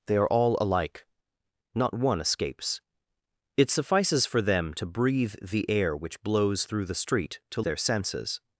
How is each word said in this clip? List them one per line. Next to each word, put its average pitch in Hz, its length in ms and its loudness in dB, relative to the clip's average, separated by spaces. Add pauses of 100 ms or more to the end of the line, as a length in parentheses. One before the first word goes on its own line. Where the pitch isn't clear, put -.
They 104 100 2
are 101 100 2
all 117 320 2
alike. 92 460 -2 (680)
Not 120 200 -2
one 120 280 0
escapes. - 600 -4 (760)
It 139 120 4
suffices 170 560 2
for 120 160 0
them 90 340 2
to - 100 -4
breathe 117 560 0
the 101 280 -2
air 95 260 2
which 78 280 -10
blows 101 420 2
through 104 220 -2
the 87 80 -6
street - 460 -2 (100)
to - 140 -4
their 76 120 -2
senses. 92 640 -2 (200)